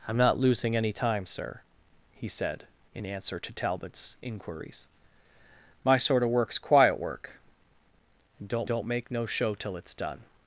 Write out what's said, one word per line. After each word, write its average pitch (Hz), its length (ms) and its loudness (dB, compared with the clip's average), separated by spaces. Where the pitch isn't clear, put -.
"I'm 113 100 -2
not 120 220 4
losing 120 360 4
any 110 180 0
time, 107 320 0
sir," - 360 -8
he - 140 -8
said, 82 380 -4
in 107 120 -8
answer 95 340 -6
to - 140 -10
Talbot's - 680 -6
inquiries; 101 640 -10
"my 131 140 6
sort 127 260 4
of 117 60 2
work's 120 300 0
quiet 131 400 6
work, 76 320 -8
and 104 80 -10
don't 117 220 -2
don't 113 220 -2
make 123 260 -4
no 117 140 -2
show 110 300 0
till 95 220 -6
it's - 160 -12
done. 76 320 -8